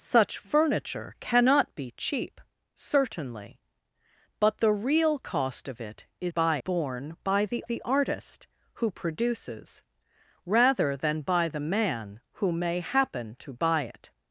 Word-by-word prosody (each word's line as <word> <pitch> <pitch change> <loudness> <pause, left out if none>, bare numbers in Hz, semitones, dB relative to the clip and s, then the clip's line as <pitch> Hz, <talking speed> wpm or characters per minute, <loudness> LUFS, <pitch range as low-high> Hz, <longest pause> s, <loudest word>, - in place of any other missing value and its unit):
Such - - +4
furniture 300 0 0
cannot 250 +4 +4
be 130 -4 -8
cheap, 280 - -3 0.3
certainly, 155 - -2 0.8
but 215 0 +4
the 220 -2 +4
real 295 +8 +2
cost 135 - -3
of 130 -3 -8
it 110 -2 -10
is 175 -1 -3
buy 165 -2 +2
borne 145 -1 -3
by 200 +2 +2
the 240 +3 -4
the 235 0 -5
artist 275 +3 -1 0.3
who 230 -2 -1
produces 170 - -4 0.6
rather 225 - +4
than 150 +2 -1
by 170 +1 +1
the 150 - -5
man 145 - -2 0.2
who 195 - +2
may 170 +1 -1
happen 170 - -1
to 140 - -10
buy 160 +5 +1
it. 120 - -12
175 Hz, 135 wpm, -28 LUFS, -, 0.8 s, Such